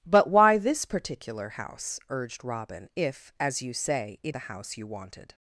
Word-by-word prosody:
"But 205 +1 +7
why 215 +1 +10
this 265 +9 0
particular 115 - -6
house?" - - -7
urged 125 -2 -6
Robin, 115 -3 -8
"if, 145 -6 -3
as 140 -3 0
you 125 -1 -7
say, 120 -6 -2
it 155 - -6
the - - -9
house 100 +4 -10
you 110 -1 -11
wanted." 100 -3 -14
130 Hz, 170 wpm, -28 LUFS, 110-180 Hz, -, why